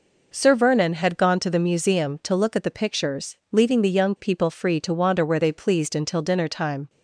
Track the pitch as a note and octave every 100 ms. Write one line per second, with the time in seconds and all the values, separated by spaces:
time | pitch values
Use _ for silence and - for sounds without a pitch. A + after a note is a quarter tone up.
0 | _ _ _ - C4+ B3+ A#3+ B3 E3+ E3
1 | F3+ F3 F3+ F3+ F#3+ E3+ F3 E3+ G3 F#3
2 | D3 C#3+ - F#3 A3 G3 F3 - G#3+ -
3 | D3+ C#3 - - _ G#3 A#3 B3 G3 F#3
4 | F#3+ G3 - F3+ E3 - F#3 D#3+ - E3+
5 | F3+ F3+ D#3 D#3+ D#3 D3+ - F3+ D3+ D3+
6 | D3+ E3+ D#3 F#3 D#3+ - D#3 C#3 C#3+ _